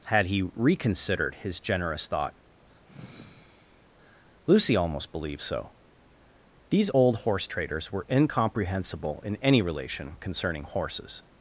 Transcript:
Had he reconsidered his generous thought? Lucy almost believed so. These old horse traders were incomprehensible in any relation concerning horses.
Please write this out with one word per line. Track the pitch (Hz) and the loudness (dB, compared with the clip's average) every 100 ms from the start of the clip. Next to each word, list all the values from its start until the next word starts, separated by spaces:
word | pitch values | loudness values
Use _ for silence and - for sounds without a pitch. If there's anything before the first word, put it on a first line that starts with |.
Had | - 107 92 | 2 2 4
he | 98 | 0
reconsidered | 92 - 127 185 120 90 - 90 71 | -2 2 2 4 2 2 0 0 -2
his | - 101 87 | -4 -10 -6
generous | - 92 87 76 - | -2 -2 -2 -4 -4
thought? | 80 73 - _ _ _ _ _ - - - - - - - _ _ _ _ - - _ _ - | -4 -4 -8 _ _ _ _ _ -20 -18 -18 -20 -20 -20 -20 _ _ _ _ -20 -20 _ _ 4
Lucy | 214 - 104 | 6 6 4
almost | 85 71 - | 2 -2 -6
believed | 82 76 71 | -6 -6 -6
so. | - 65 - _ _ _ _ _ _ _ _ _ _ | -4 -4 -6 _ _ _ _ _ _ _ _ _ _
These | 180 202 | 2 4
old | 135 127 110 | 4 4 4
horse | 113 95 - | 0 0 -2
traders | - 76 78 - | -4 -4 -6 -4
were | 98 - | -8 0
incomprehensible | 131 147 - 113 117 92 95 90 78 78 73 | 2 2 2 0 0 -2 -2 -4 -6 -6 -6
in | 101 104 | -8 -2
any | 135 131 | 4 4
relation | 87 73 64 - 69 82 | 4 -4 -6 -8 -10 -10
concerning | 92 85 92 76 | -6 -2 -2 -4
horses. | 76 98 76 - - - - _ | -6 -6 -4 -6 -6 -10 -12 _